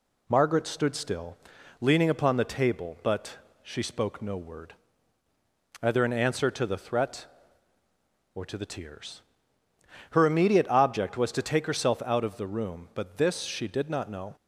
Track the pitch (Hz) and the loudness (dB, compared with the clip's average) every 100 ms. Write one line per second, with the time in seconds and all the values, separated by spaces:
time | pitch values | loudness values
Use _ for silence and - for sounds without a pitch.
0 | _ _ _ 123 151 160 156 - 147 131 | _ _ _ 4 4 2 -2 -2 -2 -2
1 | - 87 85 - - - - - 123 160 | -6 -6 -6 -16 -20 -20 -20 -2 4 4
2 | 165 156 143 127 110 - 131 98 87 78 | 4 4 2 2 -2 0 0 0 -8 -4
3 | 113 104 - - _ _ - - 113 - | -2 -2 -4 -18 _ _ -10 -8 -8 -4
4 | 107 - 107 95 82 80 82 - _ _ | -4 -4 -8 -8 -10 -16 -16 -20 _ _
5 | _ _ _ _ _ _ _ - 117 123 | _ _ _ _ _ _ _ -2 0 2
6 | 120 120 123 123 131 - 113 95 - 120 | 2 2 0 2 -2 0 -4 -4 -2 -2
7 | 139 - - _ _ _ _ _ _ _ | -2 -6 -18 _ _ _ _ _ _ _
8 | _ _ _ 95 92 101 104 - 78 73 | _ _ _ -12 -10 -8 -10 -10 -14 -16
9 | - - _ _ _ _ _ _ _ - | -18 -18 _ _ _ _ _ _ _ -20
10 | - 160 156 160 190 196 - 127 135 110 | 0 4 4 4 6 6 6 4 4 2
11 | 92 - 120 - - 156 151 147 131 113 | -4 0 -2 -2 0 -2 0 0 0 0
12 | 123 120 113 98 98 107 104 85 87 - | 0 0 0 -6 -6 -4 -6 -8 -10 -8
13 | 95 - 160 175 - - 113 131 147 151 | -8 0 0 0 -8 -6 -4 -4 -4 -6
14 | 107 98 98 - | -6 -8 -10 -14